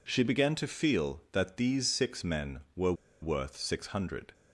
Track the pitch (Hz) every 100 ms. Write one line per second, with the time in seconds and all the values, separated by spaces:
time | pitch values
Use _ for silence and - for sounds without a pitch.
0 | - - 120 131 143 156 143 - 160 104
1 | 71 65 _ 98 92 - 123 135 123 -
2 | 123 - 90 78 71 67 - - 90 90
3 | _ _ 80 73 67 - - 127 - 101
4 | 90 65 - - _